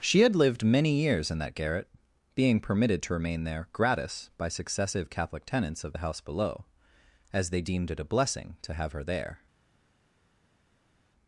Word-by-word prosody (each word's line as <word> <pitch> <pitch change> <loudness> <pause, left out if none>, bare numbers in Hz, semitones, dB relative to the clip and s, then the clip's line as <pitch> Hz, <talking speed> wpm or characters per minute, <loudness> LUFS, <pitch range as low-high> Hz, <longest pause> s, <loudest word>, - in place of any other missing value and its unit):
She 190 - +7
had 240 -3 +8
lived 135 -7 +4
many 140 +6 +5
years 130 - +2
in 80 - -3
that 75 -2 -5
garret, 80 0 -3 0.5
being 130 -4 +5
permitted 110 +2 +2
to - - -2
remain 85 -1 -2
there 80 0 -5
gratis - - 0
by - - -3
successive 100 -3 -2
Catholic - - -5
tenants 80 +2 -2
of - - -8
the 80 - -9
house 80 -2 -5
below, - - -4 0.7
as 95 -3 0
they 90 -1 -1
deemed 90 -1 -2
it 80 - -6
a 75 - -5
blessing 135 - 0
to 80 - -8
have 80 -2 -4
her 75 -3 -7
there. - - -5
90 Hz, 170 wpm, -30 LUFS, 80-125 Hz, 0.7 s, had